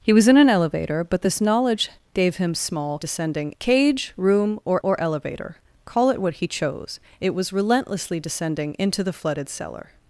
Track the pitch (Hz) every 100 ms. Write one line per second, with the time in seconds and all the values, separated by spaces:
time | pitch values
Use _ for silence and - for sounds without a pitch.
0 | - 214 226 277 285 196 165 160 160 156
1 | 170 180 190 - 208 226 254 220 - -
2 | _ - 180 170 175 165 - 165 147 147
3 | 156 - 160 151 147 - - 262 285 262
4 | - - 185 202 208 214 - 185 190 196
5 | 165 151 - - - - _ _ - 233
6 | 262 240 185 160 170 - 151 147 - -
7 | _ _ 185 180 185 190 208 247 - 196
8 | - 165 160 - 165 156 151 - 196 190
9 | 185 - 156 147 139 - 78 58 - _